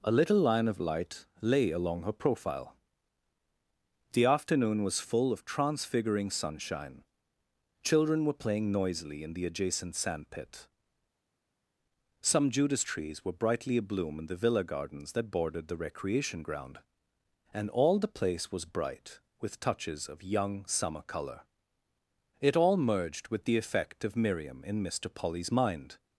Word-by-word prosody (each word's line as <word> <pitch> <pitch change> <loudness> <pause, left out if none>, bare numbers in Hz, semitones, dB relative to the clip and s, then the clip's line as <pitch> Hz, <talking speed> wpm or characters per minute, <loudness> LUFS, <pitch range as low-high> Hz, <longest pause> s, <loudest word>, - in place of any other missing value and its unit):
A 110 - +1
little 170 - +6
line 115 -8 +5
of 110 -4 -2
light 85 +1 -4
lay 130 +5 +4
along 85 0 -2
her 105 - -1
profile. 105 - -2 1.4
The 120 0 +6
afternoon 130 -6 +4
was 95 -2 +1
full 120 +3 +2
of - - -4
transfiguring 115 -9 0
sunshine, 75 -5 -5 0.8
children 155 0 +4
were 145 -1 -1
playing 105 -1 0
noisily 85 -6 -2
in 80 +1 -9
the 90 +1 -4
adjacent 90 0 -2
sandpit, - - -5 1.5
some 145 -5 +5
Judas 140 -1 +3
trees 75 -1 -6
were - - -3
brightly 120 +6 +1
abloom 90 -7 -4
in 80 - -10
the 90 - -5
villa 115 +4 +3
gardens 70 -3 -7
that 115 -3 -2
bordered 80 -1 -2
the 85 - -5
Recreation 95 - -3
Ground, 70 -3 -8 0.7
and 105 0 -4
all 155 - +5
the 215 +1 -2
place 90 -2 -2
was 90 -3 -4
bright 85 - -6 0.2
with - - -6
touches 75 -3 -3
of 75 - -14
young 100 0 -2
summer - - 0
colour. - - -7 1.0
It 140 +4 +5
all 175 +4 +7
merged 100 - 0
with 110 - -4
the 115 -1 +3
effect 110 0 -2
of 110 0 -3
Miriam 80 - -1
in 100 +1 -3
Mister 85 - -3
Polly's 85 +1 -5
mind. 110 - 0
100 Hz, 145 wpm, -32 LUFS, 85-120 Hz, 1.5 s, all